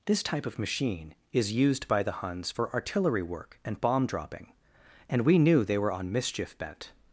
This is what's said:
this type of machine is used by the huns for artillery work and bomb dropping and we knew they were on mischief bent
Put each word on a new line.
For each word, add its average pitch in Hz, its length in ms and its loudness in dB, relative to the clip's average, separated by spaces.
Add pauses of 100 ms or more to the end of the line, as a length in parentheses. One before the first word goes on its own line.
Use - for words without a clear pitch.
this 208 180 2
type 143 220 -4
of 113 120 -6
machine 98 560 -4 (180)
is 107 220 0
used 135 340 2
by 104 140 2
the 101 100 0
huns 90 380 -8
for - 260 -4
artillery 127 500 0
work 82 420 -10
and 107 160 -6
bomb 127 260 2
dropping - 460 -8 (560)
and 120 160 0
we 170 120 8
knew 156 280 6
they 101 120 0
were 101 140 0
on 92 200 -6
mischief 107 460 -4
bent - 360 -12 (200)